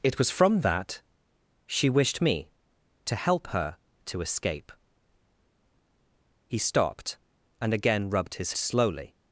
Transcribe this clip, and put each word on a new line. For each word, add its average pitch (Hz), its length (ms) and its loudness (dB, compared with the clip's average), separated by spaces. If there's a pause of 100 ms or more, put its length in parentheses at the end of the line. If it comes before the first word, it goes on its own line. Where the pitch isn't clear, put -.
It 131 140 0
was - 140 2
from 196 300 4
that 92 440 -2 (640)
she - 220 0
wished 135 320 2
me 107 300 0 (540)
to - 100 -2
help 180 340 0
her 78 280 -4 (300)
to 90 140 -6
escape." - 520 -4 (1700)
He 117 120 -4
stopped - 600 -2 (420)
and 113 120 0
again 107 360 2
rubbed 95 260 -2
his - 200 -8
slowly. 107 600 -2 (160)